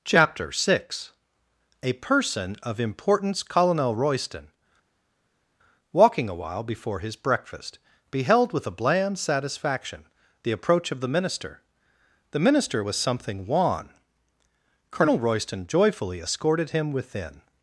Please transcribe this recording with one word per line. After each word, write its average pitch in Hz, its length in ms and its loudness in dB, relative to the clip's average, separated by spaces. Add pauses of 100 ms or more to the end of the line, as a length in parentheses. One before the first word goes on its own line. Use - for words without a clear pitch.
CHAPTER 151 480 4
SIX - 600 -2 (720)
A 127 100 -2
PERSON 107 680 -2
OF 113 160 -4
IMPORTANCE 196 640 0
COLONEL 160 520 2
ROYSTON, 127 520 -2 (1500)
walking 156 340 6
a 95 60 -4
while 87 300 -6
before 110 360 -6
his 107 160 -8
breakfast, - 600 -2 (320)
beheld 185 420 2
with 151 140 -4
a 92 100 -6
bland 185 440 0
satisfaction 139 880 -4 (360)
the 117 100 -2
approach 170 400 0
of 135 80 -6
the 123 80 -2
minister. 156 540 -4 (720)
The 147 80 -2
minister 214 440 2
was 101 160 -4
something 110 480 -4
wan. 131 440 0 (1000)
Colonel 151 300 2
Royston 110 480 -2
joyfully 151 540 0
escorted 156 480 -2
him 151 240 -2
within. 90 480 -8 (220)